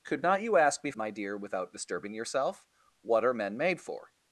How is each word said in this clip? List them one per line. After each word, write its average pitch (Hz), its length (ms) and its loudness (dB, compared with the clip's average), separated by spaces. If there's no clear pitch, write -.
"Could 139 200 -4
not 190 180 2
you 220 160 2
ask 147 260 6
me 147 120 -4
my 110 160 -4
dear, 101 260 -6
without 98 360 -6
disturbing 98 400 -8
yourself? 135 540 -4
What 113 240 4
are 127 80 4
men 107 240 -2
made 165 240 0
for?" - 320 -12